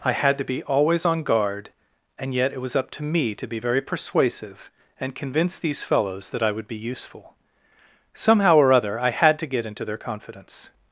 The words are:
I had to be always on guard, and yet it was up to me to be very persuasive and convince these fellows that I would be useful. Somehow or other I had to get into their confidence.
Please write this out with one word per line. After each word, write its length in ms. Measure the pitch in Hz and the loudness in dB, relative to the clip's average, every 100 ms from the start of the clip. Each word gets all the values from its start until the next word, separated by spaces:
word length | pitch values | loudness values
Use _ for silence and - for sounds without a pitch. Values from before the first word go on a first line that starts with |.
I 100 | 135 | -2
had 240 | 117 143 139 | 0 0 0
to 40 | |
be 200 | 131 131 | -4 -6
always 420 | - 139 151 170 | -2 2 2 2
on 200 | 175 165 | 0 -2
guard, 460 | 147 113 101 101 - _ _ _ _ - | 0 0 0 -4 -12 _ _ _ _ -10
and 160 | 131 | -4
yet 180 | 127 127 | -2 -2
it 100 | 135 | -2
was 140 | 123 135 | -2 -2
up 140 | 123 | -4
to 120 | - | -8
me 300 | 151 165 120 | -2 0 -2
to 120 | 104 113 | -4 -8
be 140 | 113 | -4
very 240 | 120 127 | 0 0
persuasive 880 | 135 165 - - 127 - 104 95 - _ _ _ | -2 -4 0 2 2 0 -8 -16 -20 _ _ _
and 160 | 131 127 | -8 -6
convince 420 | 139 139 175 - | -4 0 0 -2
these 240 | 156 143 | -2 -4
fellows 480 | - 139 101 95 - | 0 0 0 -6 -8
that 120 | 120 | -2
I 100 | 110 | -2
would 160 | 107 107 | -2 -8
be 80 | 110 | -8
useful. 580 | 113 123 - 104 - _ _ _ _ _ _ _ _ | -6 -8 -12 -16 -20 _ _ _ _ _ _ _ _
Somehow 420 | - - 220 196 156 | -2 4 6 8 8
or 160 | 135 | 8
other 260 | 131 107 110 | 6 4 -2
I 120 | 123 | -2
had 280 | 120 160 151 | 4 4 4
to 60 | 151 | -2
get 200 | 127 110 | -4 -4
into 180 | 104 | -6
their 140 | 107 107 | -6 -6
confidence. 720 | - 107 - 101 95 - - _ _ | -6 -8 -10 -16 -14 -14 -14 _ _